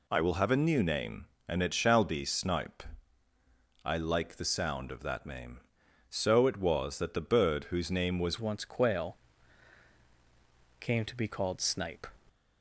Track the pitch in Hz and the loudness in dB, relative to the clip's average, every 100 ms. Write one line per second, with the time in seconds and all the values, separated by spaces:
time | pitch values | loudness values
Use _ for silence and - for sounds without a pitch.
0 | _ 87 85 85 101 131 160 151 87 73 | _ 2 2 2 2 2 4 2 2 0
1 | 55 52 - _ - 87 90 - 117 117 | -4 -10 -16 _ -4 0 0 2 4 6
2 | 85 78 69 - 92 82 - _ - - | 4 -2 -4 -4 -2 -2 -4 _ -14 -14
3 | _ _ _ _ _ _ _ _ - 82 | _ _ _ _ _ _ _ _ -4 -2
4 | 80 85 85 - 85 - 82 67 65 65 | 0 -2 -2 -6 -4 -2 -2 -4 -8 -8
5 | 71 60 76 65 62 62 _ _ _ _ | -8 -8 -8 -12 -12 -16 _ _ _ _
6 | _ - 107 113 131 104 90 76 69 - | _ -4 4 4 4 2 2 2 0 -4
7 | 85 - 78 117 90 73 - 87 82 92 | -4 -4 2 4 6 2 -2 -4 0 0
8 | 90 90 87 87 110 104 - - 123 92 | 0 0 -2 -2 -4 -6 -8 0 2 2
9 | 82 - _ _ _ - - - - _ | -4 -10 _ _ _ -20 -20 -20 -20 _
10 | _ _ _ _ _ _ _ _ - 117 | _ _ _ _ _ _ _ _ 0 0
11 | 110 120 107 - 95 87 - - 85 - | 0 -4 -4 -2 -2 -2 -4 -4 -6 -8
12 | - - - _ _ _ | -16 -18 -20 _ _ _